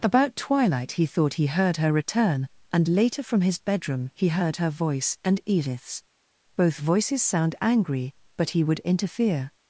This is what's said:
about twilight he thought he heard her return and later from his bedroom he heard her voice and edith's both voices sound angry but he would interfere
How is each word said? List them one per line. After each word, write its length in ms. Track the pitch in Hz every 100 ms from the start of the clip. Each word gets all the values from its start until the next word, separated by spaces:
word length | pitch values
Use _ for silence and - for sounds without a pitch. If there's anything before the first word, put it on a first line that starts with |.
about 320 | 214 247 277
twilight 580 | - - 277 233 131 127
he 120 | -
thought 300 | 160 - 147
he 100 | -
heard 320 | 143 160 190 160
her 160 | 156
return 540 | 151 - 226 214 139 135 - _
and 160 | 175 170
later 340 | 175 240 -
from 200 | 254 208
his 160 | 180 175
bedroom 540 | - 196 - 131 127
he 160 | - 180
heard 280 | 170 170 151
her 140 | 170
voice 480 | 151 165 139 - -
and 160 | 185 196
edith's 600 | - 190 139 123 - - _ _ _ _ _ -
both 220 | 170 147
voices 440 | 147 190 - 269
sound 340 | - 175 160 -
angry 540 | 214 240 175 135 127 - - -
but 140 | 165
he 140 | 170
would 180 | 156 156
interfere 720 | 175 180 190 - 233 147 135 _